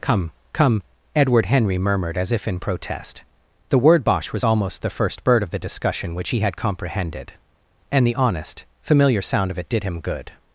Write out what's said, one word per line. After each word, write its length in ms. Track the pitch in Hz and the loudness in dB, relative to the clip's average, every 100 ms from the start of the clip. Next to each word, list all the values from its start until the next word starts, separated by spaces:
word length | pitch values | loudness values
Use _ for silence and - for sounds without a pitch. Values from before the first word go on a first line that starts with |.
"Come, 300 | - 110 82 _ _ | 0 0 0 _ _
come!" 320 | - 143 107 - _ _ | 2 2 2 -4 _ _
Edward 300 | 151 131 120 | 0 4 4
Henry 320 | 92 135 104 92 | 4 2 2 0
murmured 400 | 98 98 85 87 | 0 0 -2 -2
as 140 | 92 | -2
if 160 | 113 - | -2 -2
in 120 | 90 | -4
protest. 680 | - 90 - 78 - - - _ _ _ _ | -4 -6 -6 -8 -8 -14 -20 _ _ _ _
The 80 | - | 4
word 260 | 135 170 | 6 4
"bosh" 280 | 117 87 - | 4 0 -2
was 140 | 107 | -2
almost 380 | 117 110 95 - | 2 2 0 -4
the 80 | 101 | -6
first 340 | - 98 - | -2 -2 0
bird 200 | - 120 | 2 2
of 60 | 92 | 2
the 100 | 95 | -4
discussion 540 | - - 104 - 90 | -6 -2 -2 -2 -6
which 160 | 85 92 | -4 -2
he 120 | 113 | 0
had 160 | 104 - | -2 -2
comprehended, 800 | 110 92 87 104 87 73 65 - _ _ _ _ _ | -4 -4 -6 -4 -4 -6 -12 -20 _ _ _ _ _
and 160 | 143 120 | 2 2
the 100 | 117 | 2
honest 500 | 127 82 78 - - _ | 0 0 -6 -12 -16 _
familiar 400 | - 147 139 110 | 2 4 4 2
sound 280 | - 113 95 | 0 0 0
of 80 | 90 | -4
it 120 | 87 | -2
did 140 | 113 | -2
him 160 | 98 85 | -2 -4
good. 320 | 90 73 - - _ | -4 -6 -10 -20 _